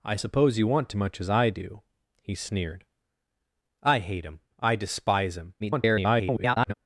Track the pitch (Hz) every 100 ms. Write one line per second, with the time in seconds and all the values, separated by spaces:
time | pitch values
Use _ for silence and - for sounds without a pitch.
0 | - 104 95 135 143 110 107 143 135 104
1 | 98 - 92 107 117 95 95 101 _ _
2 | _ _ - 95 - 98 85 90 _ _
3 | _ _ _ _ _ _ _ _ 143 135
4 | 90 92 80 80 _ _ 113 113 101 -
5 | - 98 95 85 82 - 107 135 113 110
6 | 98 117 98 120 123 120 127 104